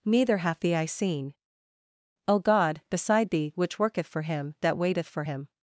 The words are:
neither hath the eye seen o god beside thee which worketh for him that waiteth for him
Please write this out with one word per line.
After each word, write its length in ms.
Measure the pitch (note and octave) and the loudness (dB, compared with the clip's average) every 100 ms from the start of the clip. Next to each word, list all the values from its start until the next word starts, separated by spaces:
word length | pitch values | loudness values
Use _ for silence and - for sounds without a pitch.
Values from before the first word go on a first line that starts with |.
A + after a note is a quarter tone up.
neither 340 | G#3 A#3 B3+ G3+ | 2 2 4 2
hath 220 | E3+ E3 | 0 0
the 160 | F3 | 0
eye 100 | E3 | 0
seen 500 | D#3+ - G3 D3+ C3+ - _ _ _ _ _ _ _ _ - | -2 -2 -2 -2 -6 -14 _ _ _ _ _ _ _ _ 0
o 120 | G3+ | 2
god 420 | G3 G#3+ E3 D#3 _ | 4 4 2 -2 _
beside 400 | F3+ - G#3+ A3+ | -4 2 2 2
thee 220 | E3 D3+ | 0 -2
which 240 | F3+ F3 - | -2 -4 0
worketh 280 | A3 - D#3+ | -2 -2 -6
for 160 | D#3+ | -6
him 320 | D#3 D3+ C#3+ - | -4 -6 -6 -2
that 160 | E3+ - | -2 0
waiteth 300 | F3+ F3 E3 | -2 -2 -4
for 180 | - | -8
him 260 | D3 C#3 C#3+ _ | -6 -8 -10 _